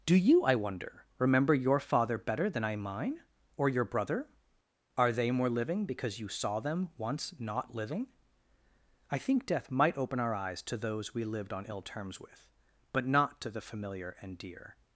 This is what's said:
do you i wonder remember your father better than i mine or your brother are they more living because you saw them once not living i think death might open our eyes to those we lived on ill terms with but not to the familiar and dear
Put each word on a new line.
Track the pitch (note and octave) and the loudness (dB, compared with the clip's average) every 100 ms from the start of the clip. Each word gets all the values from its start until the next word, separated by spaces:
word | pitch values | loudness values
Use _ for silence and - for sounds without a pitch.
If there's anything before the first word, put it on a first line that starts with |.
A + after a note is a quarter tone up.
| - | 6
do | |
you | F#3 F#3+ F4 | 6 8 6
i | C3+ | 6
wonder | B2 G2+ F#2 - - _ _ | 2 0 -6 -10 -14 _ _
remember | C3 C3 C#3 | 4 6 6
your | C#3+ B2+ C#3 | 4 4 2
father | - C3 A#2 A2+ | 2 2 2 -2
better | - A2 G3+ | -2 -2 -2
than | C#3 | -2
i | A2 | -2
mine | G#2 G2+ G2 F#3+ E4 _ _ _ | -4 -6 -4 -6 -6 _ _ _
or | - C#3 | -2 0
your | B2+ | 2
brother | A2+ A#2 G2+ F#3+ D4+ _ _ _ _ _ _ - | 0 -2 0 -2 -4 _ _ _ _ _ _ 2
are | B2 | 2
they | A#2+ A#2+ | 4 2
more | B2+ B2+ | 2 2
living | A#2 B2 F#3+ | 0 0 -2
because | G3+ - B2 G2+ | -2 -4 -4 -6
you | G#2 | -8
saw | - G#2+ G#2+ | -4 -2 -2
them | C3+ E3+ F#3 - | -2 -2 -4 -4
once | A2 D3 - D3+ | -4 -4 -6 -6
not | A2+ A2 - | -4 -4 -4
living | A#2 G#2+ F3 C4 _ _ _ _ _ _ _ _ _ _ | -6 -4 -4 -6 _ _ _ _ _ _ _ _ _ _
i | C#3 | -4
think | - C4+ | 2 0
death | - D3+ - | 2 -2 0
might | C3 D#3 C#3+ | 2 2 2
open | B2+ B2+ | -2 0
our | A#2 | 0
eyes | G#2 F#2+ F2+ | -2 -4 -6
to | - A#2 | -8 -4
those | A2+ G#2+ G#2 | -4 -4 -4
we | A#2 | -6
lived | A2 G#2+ G2 | -4 -4 -6
on | G2 G2 | -8 -8
ill | G2+ | -10
terms | - A2 F#2+ - | -8 -10 -10 -12
with | - - - _ _ _ _ | -16 -20 -20 _ _ _ _
but | C3+ | -2
not | B2 C#3+ C#3+ - | 2 2 2 -4
to | A#2 | -8
the | G#2+ | -8
familiar | - G#2+ G2+ F#2+ F2+ - | -10 -8 -6 -6 -10 -10
and | F#2+ F2+ | -14 -12
dear | F#2+ E2+ - - _ | -12 -14 -18 -20 _